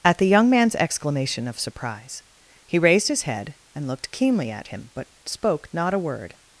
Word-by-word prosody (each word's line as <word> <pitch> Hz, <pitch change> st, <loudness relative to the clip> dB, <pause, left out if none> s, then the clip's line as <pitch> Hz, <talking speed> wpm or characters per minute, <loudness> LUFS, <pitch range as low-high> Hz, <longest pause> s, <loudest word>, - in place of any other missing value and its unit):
At 175 Hz, -1 st, +5 dB
the 190 Hz, -, +3 dB
young 210 Hz, +5 st, +6 dB
man's 235 Hz, -3 st, +4 dB
exclamation 135 Hz, -7 st, -2 dB
of 120 Hz, -1 st, -9 dB
surprise 115 Hz, +1 st, -8 dB, 0.4 s
he 175 Hz, -, 0 dB
raised 175 Hz, +4 st, +6 dB
his 295 Hz, -3 st, 0 dB
head 155 Hz, -, -7 dB, 0.2 s
and 150 Hz, -2 st, -8 dB
looked 130 Hz, +1 st, -7 dB
keenly 250 Hz, -, 0 dB
at 105 Hz, -1 st, -11 dB
him, -, -, -14 dB
but -, -, -11 dB, 0.2 s
spoke 150 Hz, -, -3 dB
not 170 Hz, +2 st, -2 dB
a 200 Hz, -, +1 dB
word. 160 Hz, -7 st, -8 dB
170 Hz, 190 wpm, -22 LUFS, 130-200 Hz, 0.4 s, young